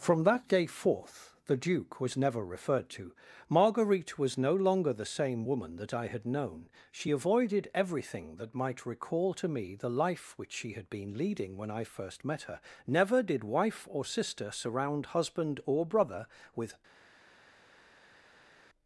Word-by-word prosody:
From 170 -2 +5
that 240 +6 +5
day 185 -6 +5
forth - - -2
the 140 - +3
duke 170 +3 -1
was 125 0 -1
never 130 -4 +2
referred 90 -1 -1
to. - - -12 0.3
Marguerite 200 +1 +5
was 135 -4 +1
no 130 +6 +3
longer 190 -1 +4
the - - -7
same 125 -7 -1
woman 115 - -2
that 105 +8 -9
I 120 -1 -2
had 120 -3 -7
known. 120 - -4 0.2
She - - -3
avoided 200 - +3
everything 175 - -2
that 110 +6 -11
might 130 0 -3
recall 165 +10 -1
to 185 - -2
me 105 - -5
the 125 - -4
life 160 +7 -1
which - - -11
she - - -6
had - - -12
been 100 0 -8
leading 165 - -3
when 105 +1 -7
I 110 +1 -4
first - - -11
met - - -3
her. - - -11 0.3
Never 200 +10 +5
did 135 - -1
wife 195 - +1
or 140 -2 -3
sister 130 - -3
surround 135 +5 -2
husband 165 -3 0
or 155 +5 +2
brother 205 +4 +2 0.3
with - - -6
140 Hz, 160 wpm, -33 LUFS, 115-185 Hz, 0.3 s, From